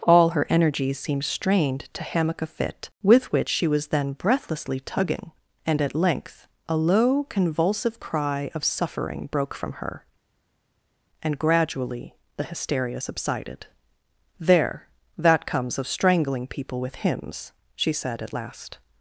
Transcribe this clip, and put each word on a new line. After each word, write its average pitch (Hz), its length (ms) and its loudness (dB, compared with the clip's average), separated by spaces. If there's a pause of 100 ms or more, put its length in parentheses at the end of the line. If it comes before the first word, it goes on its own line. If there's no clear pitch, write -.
All 170 260 8
her 160 200 0
energies 147 500 2
seemed 139 260 -2
strained 156 680 0
to - 100 -8
hammock 160 380 -2
a 160 60 -4
fit, - 420 -8 (140)
with 233 280 8
which 131 180 0
she - 180 -2
was 147 200 0
then 139 260 0
breathlessly 165 680 -2
tugging; - 520 -4 (340)
and 151 160 0
at 143 120 0
length - 540 -2 (200)
a 160 80 0
low 226 500 2
convulsive 185 760 0
cry 143 560 -4
of 156 100 -4
suffering - 600 -4
broke 143 260 -2
from - 200 -8
her, - 340 -8 (1160)
and 151 160 0
gradually 139 800 -2 (220)
the 147 60 -4
hysteria 127 580 -4
subsided. - 680 -8 (720)
"There! 165 480 2 (320)
That 165 280 4
comes 127 340 -4
of 131 80 -6
strangling 139 580 2
people - 340 -6
with 127 140 -6
hymns!" - 580 -4 (220)
she - 180 -2
said 117 300 -6
at 120 140 -10
last. - 440 -12 (240)